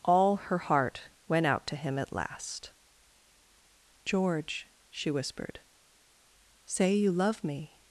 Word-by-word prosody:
All 190 +3 +7
her 185 -1 -1
heart 145 -7 +1 0.2
went 165 0 +3
out 135 - +2
to - - -3
him 135 -2 -3
at 135 - -4
last. - - -6 1.3
"George!" 175 -6 0 0.2
she 160 - -3
whispered. 140 -2 -5 1.1
"Say 195 0 +3
you 205 -1 +4
love 195 +5 +1
me!" 155 -1 -7
165 Hz, 120 wpm, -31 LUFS, 145-190 Hz, 1.3 s, All